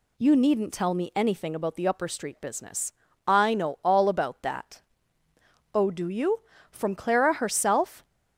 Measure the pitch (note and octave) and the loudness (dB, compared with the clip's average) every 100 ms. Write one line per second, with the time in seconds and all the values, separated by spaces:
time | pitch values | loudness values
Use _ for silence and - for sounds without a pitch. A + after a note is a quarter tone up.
0 | _ _ B3+ C#4+ C4+ B3 G#3 - F3+ F3+ | _ _ 4 6 4 2 -2 -2 -2 0
1 | F3 - A3+ F#3 E3 D#3+ D#3+ E3 F3+ - | -2 -2 0 -2 -6 -4 -4 -2 -2 -2
2 | F3 - D3 - C#3 - - - - _ | -6 -8 -10 -10 -12 -12 -10 -10 -10 _
3 | _ _ - G3+ G#3+ A3 D#3+ - F3 G3 | _ _ 0 2 4 0 -2 -2 2 4
4 | G3 F3 C#3 - C3 C3 - - _ _ | 4 0 -4 -4 -8 -8 -12 -20 _ _
5 | _ _ _ _ _ _ _ G#3+ G3 F3 | _ _ _ _ _ _ _ 0 0 -2
6 | F3 G3+ E4 A4+ _ - _ - G#3 G3 | -6 -2 -2 -2 _ -20 _ -6 -4 -4
7 | - A#3 C#4 D#4 G#3 - G#3 A3+ F#4 - | 0 2 2 0 -2 -2 2 0 0 -8
8 | _ _ _ | _ _ _